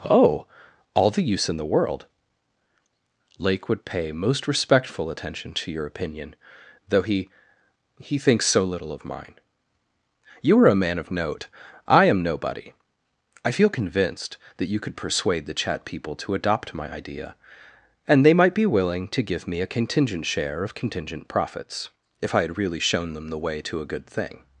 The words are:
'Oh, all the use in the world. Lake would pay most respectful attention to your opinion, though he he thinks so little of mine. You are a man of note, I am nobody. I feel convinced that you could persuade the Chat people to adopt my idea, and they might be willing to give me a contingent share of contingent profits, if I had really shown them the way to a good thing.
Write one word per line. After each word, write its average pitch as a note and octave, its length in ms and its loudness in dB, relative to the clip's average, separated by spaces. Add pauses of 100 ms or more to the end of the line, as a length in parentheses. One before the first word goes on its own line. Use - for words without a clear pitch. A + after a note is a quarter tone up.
'Oh, F#3+ 420 4 (480)
all G2 180 4
the G3+ 100 0
use G#2+ 260 0
in E2+ 100 -4
the D#2 80 -6
world. E2 400 -2 (1300)
Lake F#2+ 320 -2
would A2 160 -2
pay D#2+ 260 -4
most G2 360 -2
respectful B2+ 640 0
attention - 440 -10
to - 180 -6
your D#2 140 -4
opinion, D2+ 500 -10 (540)
though G2 140 4
he F#2+ 260 0 (720)
he - 180 -6
thinks - 300 4
so G2+ 160 4
little F2 280 -6
of C#2 140 -12
mine. C2+ 300 -12 (1040)
You F3 160 6
are A#3+ 100 8
a A2 80 6
man F2 220 2
of D#2+ 140 -6
note, E2+ 360 -4 (400)
I E3+ 180 6
am G#2 180 4
nobody. D2+ 500 -6 (720)
I A#2 60 0
feel G3+ 180 4
convinced F#2 680 -2 (200)
that F#2 120 -2
you G#2 100 -2
could - 160 -6
persuade F2 500 -2
the D#2 80 -8
Chat - 320 -4
people D2+ 300 -10
to - 180 -6
adopt G#2 400 0
my D2 180 -8
idea, D2 440 -12 (720)
and C#3+ 180 6
they D#3 80 10
might F3+ 220 6
be A3 100 2
willing F#2 440 2
to - 120 -2
give F#2 260 -4
me E2+ 140 -4
a F#2 60 -2
contingent A#2 580 0
share D2+ 380 -4
of G#2 100 -6
contingent D#2+ 540 -8
profits, - 640 -4 (320)
if A2 100 -4
I G#2+ 80 4
had E2+ 160 -4
really F2 220 -2
shown E2+ 340 -2
them D#2 160 -10
the D#2 80 -6
way D#2 240 -4
to E2 200 -6
a C#2+ 100 -10
good C#2+ 160 -8
thing. - 380 -8 (160)